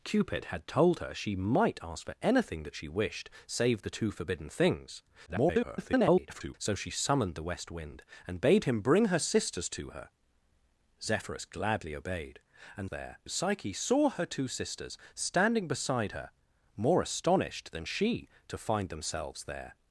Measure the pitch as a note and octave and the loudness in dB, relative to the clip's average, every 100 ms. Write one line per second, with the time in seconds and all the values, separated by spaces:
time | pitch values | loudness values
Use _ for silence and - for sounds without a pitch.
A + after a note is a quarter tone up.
0 | - G#3+ G3 C#2+ - F2 - B2+ F3 E3 | 2 2 2 -2 -4 -8 -2 4 4 4
1 | C#2 - A2 G2 F#2+ D3 A3 - E2+ E2 | -4 -6 -4 0 2 4 2 0 -8 -8
2 | - - F#3 B3+ - D#2+ D2+ - D2 E2+ | -10 -2 2 2 2 -6 -6 -8 -4 0
3 | G#2 - - - - - A#2+ A2+ G2+ - | 0 -2 -12 -18 -8 2 2 2 -2 -2
4 | A2 - E2+ D#2+ D#2 - F3+ D#2+ C2+ - | -2 -2 -4 -4 -4 2 2 2 -6 -16
5 | _ - - - D#3 G3+ - - - B3+ | _ -20 -6 2 4 2 0 -6 0 4
6 | F#3 F3+ - - D2 - - G2 F2+ - | 6 6 2 -8 -8 -4 -2 -2 -4 -4
7 | - C#3 G2 D#2+ D#2+ F2 - E2+ D2+ C2 | 2 2 2 -2 -6 -6 -8 -10 -10 -14
8 | - - - F2+ B2+ G3+ D3+ A#2 G2 F3+ | -20 -14 -10 2 6 6 4 2 4 6
9 | A#3 F3 - A3 - - - - C2+ C#2 | 6 2 4 2 2 -6 -6 -8 -8 -10
10 | - _ _ _ _ _ _ _ _ _ | -14 _ _ _ _ _ _ _ _ _
11 | - G#2+ - D2+ - E2 G2+ G#2+ D#2+ D2 | -2 -2 -2 -10 -10 -2 0 0 -2 -6
12 | F2 F2+ C#2 - _ - - - G2 D2 | -4 -6 -6 -14 _ -20 -16 -10 -8 -8
13 | C2 - - - F3+ G#3 G#2 - - C4+ | -10 -14 -8 -2 -2 -2 -4 -6 2 4
14 | D4 - E3+ - C3 - F#2+ - B1+ - | 4 2 -4 -2 -4 -4 -6 -8 -12 -14
15 | - - - E3+ G#3+ A3+ E3 C#3 - B2 | -16 -8 -2 2 4 2 0 -4 0 0
16 | G2+ D#2 C2 _ _ _ _ - A#2 E3 | 0 -4 -10 _ _ _ _ 0 2 4
17 | - - D#3+ F3+ G2 - - E2 E2 - | 2 0 2 2 2 -6 -10 -8 -6 0
18 | G#3+ A3+ C#2+ - - - - A2 F#2 D#2 | 0 0 -8 -20 -12 -8 0 0 0 -6
19 | - E2 C#2+ - - C#2 B1+ - _ | -6 -6 -6 -10 -10 -10 -10 -18 _